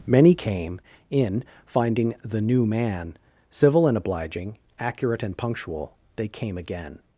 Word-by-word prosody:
Many 145 Hz, +8 st, +9 dB
came, 90 Hz, -, -5 dB, 0.3 s
in, 125 Hz, -5 st, +1 dB, 0.2 s
finding 115 Hz, -1 st, +1 dB
"the 110 Hz, -2 st, -4 dB
new 120 Hz, +2 st, +3 dB
man" 105 Hz, -7 st, -2 dB, 0.3 s
civil 155 Hz, +3 st, +6 dB
and 120 Hz, -6 st, +3 dB
obliging, 90 Hz, +2 st, -5 dB, 0.2 s
accurate 120 Hz, 0 st, -2 dB
and 95 Hz, -5 st, -5 dB
punctual, 110 Hz, -9 st, -6 dB, 0.2 s
they 110 Hz, -1 st, -4 dB
came 105 Hz, -2 st, -7 dB
again. 85 Hz, -3 st, -10 dB
110 Hz, 135 wpm, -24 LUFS, 90-120 Hz, 0.3 s, Many